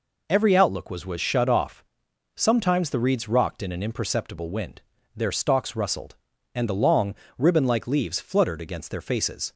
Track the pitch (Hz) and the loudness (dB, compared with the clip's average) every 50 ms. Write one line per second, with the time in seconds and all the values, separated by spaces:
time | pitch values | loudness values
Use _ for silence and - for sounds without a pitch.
0 | _ _ _ _ _ _ 170 208 214 214 185 180 190 127 95 90 - - 92 87 | _ _ _ _ _ _ 2 4 4 6 6 6 6 4 2 -4 -6 -6 -8 -6
1 | - 95 87 85 - - - 127 123 127 120 101 73 - - - _ _ _ _ | -4 -6 -4 -4 -2 0 2 2 4 4 2 2 2 -2 -10 -20 _ _ _ _
2 | _ _ _ _ _ _ _ - - 220 240 240 - 185 180 180 180 139 - 123 | _ _ _ _ _ _ _ -2 0 2 2 2 2 2 2 2 0 0 -2 0
3 | 117 131 131 117 - 107 113 127 107 80 _ - 101 92 90 87 98 113 113 - | 0 0 0 -2 -2 0 2 2 2 2 _ -6 -6 -6 -4 -4 -4 -6 -4 -6
4 | 107 - - 117 - - - 76 85 85 90 110 95 65 - - _ _ _ _ | -4 -2 -2 -4 -4 -4 -8 -8 -6 -4 -4 -6 -6 -8 -12 -20 _ _ _ _
5 | _ _ _ 107 113 101 90 - - - 135 131 - - - 110 104 95 - - | _ _ _ -2 -2 -2 -2 -2 0 2 2 2 0 -4 -4 -4 -4 -4 -4 -8
6 | 58 - - _ _ _ _ _ _ _ _ 123 120 104 98 98 120 156 165 127 | -10 -14 -18 _ _ _ _ _ _ _ _ -4 -2 -2 0 2 2 4 4 2
7 | 101 101 104 - - - _ - 123 170 170 160 135 123 120 113 - 123 139 151 | 0 -2 -6 -10 -18 -20 _ 2 2 4 4 4 2 2 0 0 0 0 -2 0
8 | 113 82 - - - - - 202 185 - 82 80 85 78 90 85 - - - 127 | 0 -2 -4 -8 -8 -2 0 0 0 0 -2 -6 -6 -8 -8 -8 -8 -8 -8 -8
9 | - - 127 110 - - - 85 - - _ | -4 -2 -2 -2 -2 -4 -6 -8 -10 -10 _